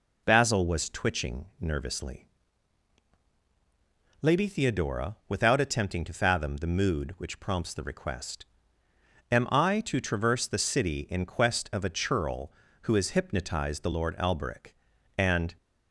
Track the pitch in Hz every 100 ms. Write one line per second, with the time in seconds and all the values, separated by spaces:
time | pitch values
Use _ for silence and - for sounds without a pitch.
0 | _ _ - 113 117 104 87 82 - -
1 | 113 - 67 60 82 _ 82 73 67 -
2 | 69 - _ _ _ _ _ _ _ _
3 | _ _ _ _ _ _ _ _ _ _
4 | _ _ 147 175 202 - 131 95 73 64
5 | 76 107 _ 101 117 135 139 - 98 87
6 | 80 - 95 90 73 71 82 90 98 76
7 | 69 - 87 - - 92 80 - 67 -
8 | - 62 - - - _ _ _ _ _
9 | _ _ _ 120 123 135 175 214 226 135
10 | - 107 117 123 - 104 - 147 90 71
11 | - 92 90 - 120 - - 101 92 -
12 | - 123 73 64 67 _ _ _ - 107
13 | 90 185 185 92 - 80 71 76 90 82
14 | 82 - 90 80 67 - - _ _ _
15 | _ - 95 87 85 - _ _ _